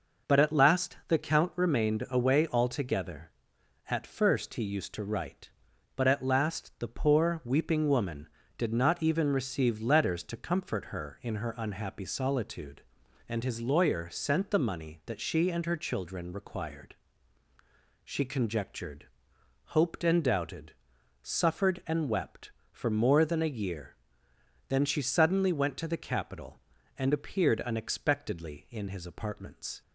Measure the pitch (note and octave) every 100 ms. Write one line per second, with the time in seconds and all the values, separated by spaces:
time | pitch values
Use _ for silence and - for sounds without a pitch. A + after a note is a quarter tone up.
0 | _ _ - C#3 D3 D3+ E3 F3 - -
1 | - D#3+ - D3+ E3+ - F3+ B2+ G#2+ A2
2 | B2 B2+ B2 C#3 D#3+ A#2+ B2 - B2 G2+
3 | F2 D2+ E2 _ _ _ _ _ - A#2+
4 | - - G#3+ A2+ - - G#2 G2+ - -
5 | G2+ G#2 D2+ - - _ _ _ _ -
6 | C3 C#3 C3 C3 D3+ - - _ A2+ -
7 | D3+ D3 E3+ E3 A#2+ C#3 D#3+ D#3 D3+ C3+
8 | F#2+ D2 C#2+ _ _ - A2+ A#2 C3 F3
9 | D#3+ D#3 D3 C3+ B2+ - B2 G#2+ A2+ D#3
10 | A#2 F2 - - - F#3+ - G#2 - F#2+
11 | D2 - A#2+ G#2+ A#2 A2+ A2 F#2+ G2+ -
12 | F2+ - C3 C#3 G#2 - C#2+ C#2+ _ _
13 | _ _ - A#2 B2 A#2 A#2 D3+ F3 F2
14 | E2+ - - D3+ G3 G3 A#2+ E2+ D#2 D#2
15 | - A2 - D#3+ F3 E3+ E3 E3+ - A2
16 | F2 F#2 F2 F#2+ - G2 D#2 C#2+ - -
17 | _ _ _ _ _ _ _ _ _ _
18 | - - B2+ C3+ A2+ A2 G2 - E2 D2
19 | - _ _ _ _ _ _ D#3 E3 -
20 | E3+ E3+ C3+ F#2+ E2 E2+ D#2 - _ _
21 | _ _ - - E3+ - F#3+ F3 - E3
22 | C#3+ G2+ D#2 - - _ _ - A#2 G#2+
23 | A#2+ D3 D#3 D#3+ D#3+ B2 G2 D#2+ C2+ _
24 | _ _ _ _ _ _ _ C3+ C#3+ -
25 | C3+ - D#3+ F#3+ F#3+ D3+ C#3 C#3 D#3+ E3
26 | - G#2 - D#2 C2 - _ _ _ -
27 | C3+ D3 - - D#3+ A2+ B2 A2+ A2 -
28 | - C#3+ - F2 E2 D2 - A2+ G2+ F#2+
29 | E2+ - G#2+ - F#2+ - - - _